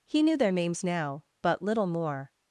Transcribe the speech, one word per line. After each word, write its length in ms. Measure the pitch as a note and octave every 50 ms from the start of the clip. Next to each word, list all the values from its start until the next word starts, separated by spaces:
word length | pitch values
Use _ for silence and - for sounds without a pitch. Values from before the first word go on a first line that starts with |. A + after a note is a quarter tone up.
| _
He 180 | _ - D4+ D4+
knew 140 | D#4+ D#4+
their 140 | C#4 B3+ G3
names 320 | F#3 F3+ E3+ F3 E3+ - -
now, 420 | F3+ F3 F3 D#3 C#3+ C#3 D3+ _ _ _ _
but 200 | - F3 E3 -
little 260 | F3 G3+ A3 A3+ G3+
more. 440 | F3+ E3+ E3+ E3 D#3 C#3+ C3+ C#3 - _ _ _ _